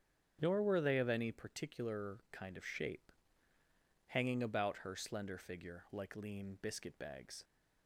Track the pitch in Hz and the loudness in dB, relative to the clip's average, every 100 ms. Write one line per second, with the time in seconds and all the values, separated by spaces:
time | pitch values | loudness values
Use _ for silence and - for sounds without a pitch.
0 | _ _ _ - 160 196 208 185 143 135 | _ _ _ 0 2 4 6 6 6 6
1 | 120 117 117 - 107 - 151 - 117 107 | 6 4 2 -2 -8 -6 -6 -2 -2 -2
2 | 101 98 _ - 95 92 - - - - | -4 -6 _ -10 -8 -6 -6 -2 -2 -2
3 | - _ _ _ _ _ _ _ _ _ | -12 _ _ _ _ _ _ _ _ _
4 | _ 131 127 123 117 107 101 - 98 92 | _ 2 4 2 2 4 2 0 -6 -6
5 | - 110 101 90 - 90 85 87 - 104 | -4 -4 -4 -8 -8 -10 -8 -12 -8 -6
6 | 98 107 104 101 98 98 107 - 87 - | -6 -6 -6 -6 -6 -4 -4 -4 -8 -8
7 | 71 67 - - - _ _ _ | -8 -8 -12 -16 -16 _ _ _